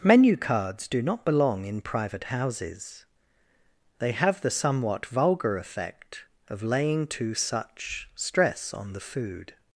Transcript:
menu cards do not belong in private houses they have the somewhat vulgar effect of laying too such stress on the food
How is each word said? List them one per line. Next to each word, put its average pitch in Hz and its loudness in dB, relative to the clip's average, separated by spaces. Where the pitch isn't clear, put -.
menu 240 10
cards 101 -2
do 120 -2
not 196 -4
belong 139 4
in 104 -6
private 104 -4
houses 120 -6
they 123 -2
have 180 2
the 131 0
somewhat 127 -2
vulgar 131 2
effect - -10
of 104 -8
laying 147 0
too 113 -4
such - -6
stress - -2
on 101 -8
the 98 -8
food 95 -8